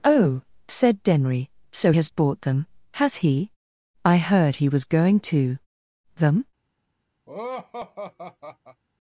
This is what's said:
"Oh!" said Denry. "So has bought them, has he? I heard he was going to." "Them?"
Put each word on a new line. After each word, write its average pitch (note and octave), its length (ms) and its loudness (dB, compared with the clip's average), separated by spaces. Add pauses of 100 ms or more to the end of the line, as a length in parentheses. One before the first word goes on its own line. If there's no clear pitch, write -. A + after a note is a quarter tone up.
"Oh!" F#3 380 2 (260)
said A#3+ 360 0
Denry. C3 460 0 (220)
"So - 220 2
has D#3+ 160 0
bought D3 320 -2
them, C3+ 240 -2 (280)
has C#4 240 -2
he? D3+ 320 0 (540)
I F3 140 4
heard E3 380 2
he C#3+ 120 0
was C#3 180 0
going F3+ 360 2 (120)
to." C3+ 260 -2 (580)
"Them?" D#3+ 300 0 (2750)